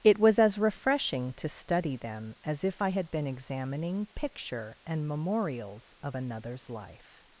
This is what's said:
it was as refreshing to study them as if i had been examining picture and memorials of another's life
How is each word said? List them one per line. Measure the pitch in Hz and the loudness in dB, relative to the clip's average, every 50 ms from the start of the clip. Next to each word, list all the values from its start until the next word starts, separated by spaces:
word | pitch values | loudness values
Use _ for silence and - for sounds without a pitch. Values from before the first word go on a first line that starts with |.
| - | 10
it | 214 208 | 8 8
was | 208 214 220 208 233 | 10 8 8 8 8
as | 220 214 202 | 6 6 6
refreshing | 208 208 220 - - - - 285 - - - - 127 127 127 127 | 4 2 2 0 2 0 2 2 2 0 -2 -2 -2 -2 -4 -4
to | - - | -4 -6
study | 151 - - - - 175 175 170 151 131 | -6 -6 -6 -2 0 0 0 2 0 -4
them | 120 - 113 110 110 110 110 - - - | -4 -6 -8 -8 -8 -8 -10 -10 -8 -6
as | 156 151 143 - | -4 -4 0 -2
if | 190 185 - | -2 0 0
i | 202 190 | -2 0
had | 185 196 175 - | 0 -2 -2 -2
been | - 156 147 | -2 -2 -2
examining | 139 131 127 - - 139 131 131 135 139 147 165 170 185 202 208 - _ | -2 -4 -6 -8 -6 -6 -4 -4 -4 -4 -4 -4 -2 -2 -4 -4 -6 _
picture | - - 277 - - - - - 117 110 107 - - - | -4 -4 -4 -6 -8 -8 -6 -6 -6 -8 -8 -12 -14 -8
and | - 160 160 151 147 | -4 -4 -2 -2 -2
memorials | 147 151 156 180 214 226 208 160 131 120 107 101 101 110 - - - - | -2 -2 -2 -2 0 0 0 -2 -4 -6 -8 -10 -12 -12 -14 -18 -16 -10
of | - 143 127 | -10 -8 -6
another's | 131 127 123 117 113 110 120 123 127 - - | -4 -6 -4 -6 -6 -8 -8 -10 -10 -10 -10
life | 120 107 98 92 - - - - - - - - - - | -10 -10 -10 -12 -18 -20 -20 -20 -20 -20 -20 -20 -20 -20